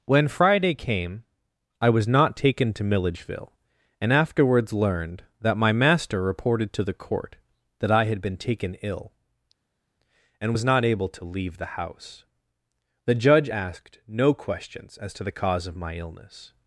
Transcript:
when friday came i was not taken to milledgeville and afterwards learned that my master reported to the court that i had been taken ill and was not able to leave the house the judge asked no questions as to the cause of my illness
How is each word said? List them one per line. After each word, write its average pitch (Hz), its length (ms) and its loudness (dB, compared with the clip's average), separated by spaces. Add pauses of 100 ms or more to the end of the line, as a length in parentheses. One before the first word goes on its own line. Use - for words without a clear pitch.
when 143 220 4
friday 185 460 2
came 98 520 -6 (540)
i 117 120 4
was 110 160 4
not 135 280 4
taken 127 380 0
to 101 100 -6
milledgeville 92 680 -4 (480)
and 110 100 0
afterwards 131 640 2
learned 92 500 -2 (160)
that 107 200 0
my 110 120 4
master 123 520 2
reported 110 500 -2
to 104 100 -2
the 92 100 -2
court - 420 -8 (440)
that 104 120 0
i 110 140 4
had 110 140 -2
been 95 180 -6
taken 95 440 -6
ill 98 320 -8 (1300)
and 110 140 -2
was 117 140 -2
not 127 200 2
able 104 260 0
to - 140 -16
leave 90 340 -6
the - 200 -10
house - 480 -12 (800)
the 123 80 2
judge 139 360 4
asked 95 600 -10
no 127 260 2
questions - 640 -10
as 101 180 -12
to - 100 -12
the 95 80 -6
cause 90 340 -2
of 87 100 -10
my 85 200 -8
illness - 580 -14 (120)